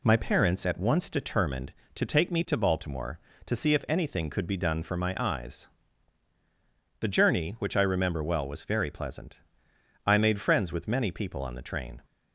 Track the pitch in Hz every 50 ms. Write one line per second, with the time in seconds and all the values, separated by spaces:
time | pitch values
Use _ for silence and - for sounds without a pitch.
0 | - 220 220 220 - - 220 175 110 87 87 - - 90 85 - 92 110 139 175
1 | - - - 139 - - - 113 92 76 65 65 65 64 - _ _ _ - -
2 | 123 - - 147 175 - 175 165 - - - 117 104 92 82 80 - 76 67 65
3 | 58 62 80 - _ _ - _ - - 123 113 - 151 147 147 - - 156 185
4 | 170 - - 90 80 76 - 110 90 92 98 90 87 82 78 80 80 - 90 87
5 | 90 90 95 - 123 107 80 64 58 60 - - - _ _ _ _ _ _ _
6 | _ _ _ _ _ _ _ _ _ _ _ _ _ _ _ _ _ _ _ _
7 | - 107 92 - 202 196 135 92 80 85 107 - 107 98 - 101 98 95 92 92
8 | 92 90 82 80 76 80 85 78 69 69 73 73 - - 107 110 90 73 - -
9 | 76 67 - - 53 - - _ _ _ _ _ _ _ _ _ _ _ _ _
10 | _ 104 104 104 107 110 107 101 - - 165 135 98 82 85 85 - - 117 131
11 | 127 95 85 - 104 90 - 69 67 65 60 62 - - - 76 64 60 58 62
12 | - _ _ _ _ _